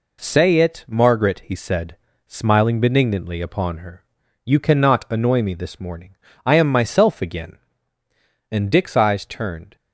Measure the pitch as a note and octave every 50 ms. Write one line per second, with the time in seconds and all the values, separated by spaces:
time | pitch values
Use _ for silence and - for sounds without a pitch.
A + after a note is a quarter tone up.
0 | _ _ _ _ - - - C#3+ E3+ F#3+ F3 D#3+ E3 E3 - - - - A2 A2+
1 | A#2 B2 A#2+ G#2+ G#2+ G2 F#2 - - - F#2+ - - - F#2+ E2+ E2+ E2 - _
2 | _ _ _ _ _ _ - - - G#2+ G#2+ G#2+ A2 A#2 A#2 A2+ A2+ B2 B2+ C3+
3 | C3+ A#2 G2+ F#2 E2+ F2 F2 E2+ F2 E2 - G2+ F#2 F2 E2+ E2 F2 F2 F2 -
4 | _ _ _ _ _ _ _ _ _ A#2 C3+ D3 - - D3+ C#3 C#3 C#3 B2+ A2+
5 | - _ A2+ A2+ A2+ A#2+ B2+ B2 A2 G2 F2+ E2+ F2+ - - _ F#2 F2+ F2 E2+
6 | F2+ F#2 _ _ _ _ _ _ _ B2 C#3+ E3 D#3+ D3 C3 B2 A#2 - - -
7 | G#3+ A3 - - F#2+ E2+ F2 E2+ A#1+ - - _ _ _ _ _ _ _ _ _
8 | _ _ _ _ _ _ _ _ _ _ G#2+ G#2+ G2+ G2 B2 F3+ F#3 - - B2+
9 | A2 G#2+ G2+ G2 - _ - - A#2 G2 E2+ D#2+ E2+ - _ _ _ _